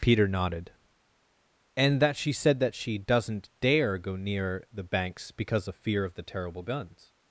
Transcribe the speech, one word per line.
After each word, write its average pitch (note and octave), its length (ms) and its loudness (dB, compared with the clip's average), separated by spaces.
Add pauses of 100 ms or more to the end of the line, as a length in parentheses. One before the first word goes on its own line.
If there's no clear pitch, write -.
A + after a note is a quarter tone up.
Peter G#2+ 260 6
nodded. F2+ 460 -2 (1040)
"And C#3 240 4
that D3 160 4
she D3 160 -2
said C#3+ 260 4
that B2 160 0
she A2 220 -6
doesn't A2 520 -2 (120)
dare B2+ 360 2
go F#2 180 -6
near F#2+ 560 -2
the G2+ 120 -8
banks F2+ 480 -4
because - 360 -2
of F#2+ 80 -10
fear G2+ 280 -2
of F2+ 120 -8
the F2 80 -12
terrible F2+ 400 -8
guns?" G#2+ 500 -10 (160)